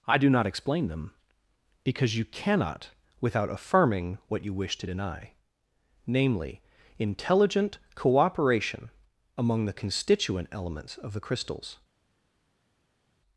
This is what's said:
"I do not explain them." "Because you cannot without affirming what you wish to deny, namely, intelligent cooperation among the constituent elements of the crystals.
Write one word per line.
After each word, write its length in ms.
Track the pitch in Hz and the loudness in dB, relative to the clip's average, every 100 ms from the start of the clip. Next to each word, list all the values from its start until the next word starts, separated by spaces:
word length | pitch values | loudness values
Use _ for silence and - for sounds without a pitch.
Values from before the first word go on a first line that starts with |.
| - | 2
"I 100 | 139 | 4
do 140 | 139 | 6
not 160 | 127 101 | 4 2
explain 400 | - - 160 117 | -2 -4 -2 -2
them." 260 | 80 78 _ _ _ _ _ _ _ | -6 -10 _ _ _ _ _ _ _
"Because 340 | - - 123 113 | -4 0 0 0
you 80 | |
cannot 640 | 110 - 202 202 90 - - _ _ _ | -4 -4 0 2 0 -6 -16 _ _ _
without 320 | 120 113 104 | 0 0 -2
affirming 680 | 101 - 190 147 98 87 95 _ | -4 2 4 6 2 -2 -8 _
what 140 | 107 | -4
you 80 | 104 | -2
wish 280 | 95 95 - | -4 -4 -4
to 100 | |
deny, 520 | 92 90 98 78 - _ _ _ _ _ _ _ - | -6 -4 -4 -8 -14 _ _ _ _ _ _ _ -2
namely, 540 | 127 135 104 73 - _ _ _ - | 2 2 0 -4 -10 _ _ _ -4
intelligent 800 | 107 98 - 190 208 196 202 - _ | -4 -2 2 4 4 2 -2 -6 _
cooperation 960 | - 139 131 175 180 139 117 - - 113 _ _ _ _ - | -2 2 4 4 2 2 2 0 -8 -16 _ _ _ _ -2
among 260 | 117 113 | 0 0
the 160 | 104 - | -2 -4
constituent 680 | 104 - - 202 - 92 85 | -6 -4 2 2 2 -4 -4
elements 460 | 104 87 76 - - | -8 -8 -8 -12 -14
of 160 | 117 | -10
the 60 | 101 | -10
crystals. 580 | - 127 - - - - _ _ _ _ _ _ _ _ _ _ _ _ _ _ _ | -4 -6 -4 -10 -10 -18 _ _ _ _ _ _ _ _ _ _ _ _ _ _ _